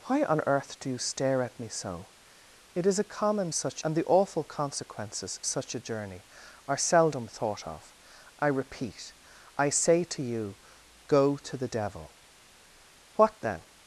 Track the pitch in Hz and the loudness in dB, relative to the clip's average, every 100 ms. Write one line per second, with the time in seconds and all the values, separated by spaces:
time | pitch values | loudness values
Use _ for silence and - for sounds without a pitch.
0 | - 277 302 156 - 139 - - 139 123 | 0 0 4 2 4 0 0 -8 -6 -4
1 | - - 135 131 123 - 113 - 107 85 | -4 0 2 2 0 -6 -10 -8 -8 -8
2 | 92 - - - - - - 180 180 190 | -12 -20 -20 -20 -20 -20 -8 0 2 2
3 | 202 - 208 214 175 - 139 - 160 160 | -2 -2 0 0 -2 -2 -4 -4 -2 0
4 | - 180 196 165 147 - 143 - 127 - | 4 4 4 -2 -4 -4 -4 -4 -10 -10
5 | 107 - 95 - - 143 - 127 - 110 | -8 -8 -10 -6 -4 -4 -6 -8 -6 -6
6 | 101 90 - - - - - 139 - 170 | -6 -12 -16 -20 -20 -16 -4 -2 4 6
7 | 160 139 113 - 113 101 87 76 - - | 6 2 -8 -4 -4 -4 -8 -12 -16 -20
8 | - - - - 147 135 127 - 117 - | -20 -20 -20 -2 0 0 -4 -8 -8 -8
9 | - - - - - - 143 - - 170 | -16 -18 -20 -20 -12 -2 0 2 4 4
10 | 170 - 127 117 104 98 - - - - | 2 -6 -4 -4 -4 -10 -20 -20 -20 -20
11 | - 143 139 143 - 127 127 113 104 85 | 4 6 6 2 -6 -6 -4 -2 -4 -6
12 | 78 - - - - - - - - - | -16 -20 -20 -20 -20 -20 -20 -20 -20 -20
13 | - - 214 - 117 87 - - | -10 4 4 4 -6 -6 -12 -20